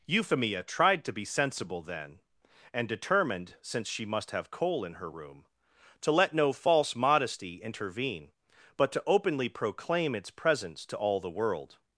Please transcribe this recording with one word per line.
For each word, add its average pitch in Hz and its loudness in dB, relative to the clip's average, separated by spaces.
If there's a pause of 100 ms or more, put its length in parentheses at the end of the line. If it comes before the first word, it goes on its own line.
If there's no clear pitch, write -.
Euphemia 131 2
tried 180 2
to 123 -4
be 104 -6
sensible 98 -2
then, 80 -10 (540)
and 120 -2
determined, 113 0
since 117 -6
she - -6
must 107 -4
have 92 -6
coal 170 -2
in 85 -8
her 82 -10
room, 73 -14 (560)
to 156 2
let 175 6
no 147 4
false 156 2
modesty 120 0
intervene, 104 -8 (460)
but 139 2
to - -2
openly 160 2
proclaim 143 -2
its 98 -8
presence 107 0
to - -8
all 104 2
the 90 -4
world. 87 -2 (200)